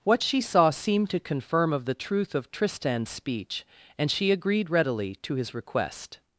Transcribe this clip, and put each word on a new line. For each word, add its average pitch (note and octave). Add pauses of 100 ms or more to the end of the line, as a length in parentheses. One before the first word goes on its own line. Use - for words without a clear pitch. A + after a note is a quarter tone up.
What A3+
she -
saw E3+
seemed G#3
to F3+
confirm D#3+
of B2+
the B2+
truth G3
of C3+
Tristan's B2
speech, - (320)
and D3
she G3
agreed G3
readily A#2+
to D3
his B2+
request. - (200)